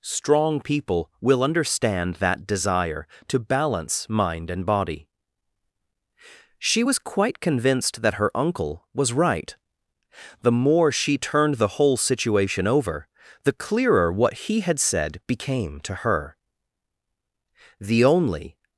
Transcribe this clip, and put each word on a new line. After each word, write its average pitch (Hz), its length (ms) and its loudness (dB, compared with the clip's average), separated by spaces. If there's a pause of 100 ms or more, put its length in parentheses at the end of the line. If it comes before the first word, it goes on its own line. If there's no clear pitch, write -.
Strong 151 600 0
people 101 500 -2 (100)
will 127 220 4
understand 110 720 0
that 92 320 -2
desire 90 600 -2 (200)
to 135 100 -2
balance 120 720 -2
mind 85 400 -2
and 90 160 -6
body. 90 420 -2 (1500)
She - 260 0
was 254 180 0
quite - 420 -2
convinced 131 640 0
that 104 180 0
her 104 140 2
uncle 107 600 -4
was 127 180 0
right. 131 420 -2 (880)
The 120 100 4
more 147 380 4
she 143 280 -2
turned 151 360 0
the 113 240 0
whole 143 180 4
situation 101 720 0
over, 107 420 -2 (340)
the 139 100 2
clearer 196 580 2
what 110 360 -2
he 220 140 0
had 175 180 -2
said 76 480 -2
became 101 540 -4
to - 140 -8 (120)
her. 78 300 -2 (1400)
The 113 240 4
only 131 520 2 (200)